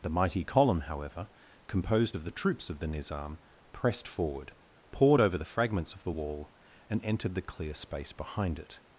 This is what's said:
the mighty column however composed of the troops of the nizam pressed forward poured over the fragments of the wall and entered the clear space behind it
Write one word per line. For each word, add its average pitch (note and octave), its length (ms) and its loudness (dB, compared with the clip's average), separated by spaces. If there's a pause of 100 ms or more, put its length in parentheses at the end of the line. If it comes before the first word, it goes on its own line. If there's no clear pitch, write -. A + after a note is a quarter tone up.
the - 80 -2
mighty F2 340 2
column B2 380 4
however D2 480 -8 (380)
composed G2+ 500 2
of D#2+ 100 -6
the F2 60 -6
troops - 400 -2
of D2+ 100 -8
the E2 60 -2
nizam D2+ 520 -4 (340)
pressed - 360 -2
forward C#2+ 440 -4 (380)
poured C#3 300 8
over F#2+ 180 6
the D2+ 80 -2
fragments G#2+ 500 0
of - 100 -14
the F2+ 80 -2
wall D2+ 420 -6 (380)
and A2 120 0
entered G2+ 320 -2
the F2+ 80 0
clear D2+ 320 -8
space - 380 -6
behind E2+ 460 -2
it - 220 -16 (180)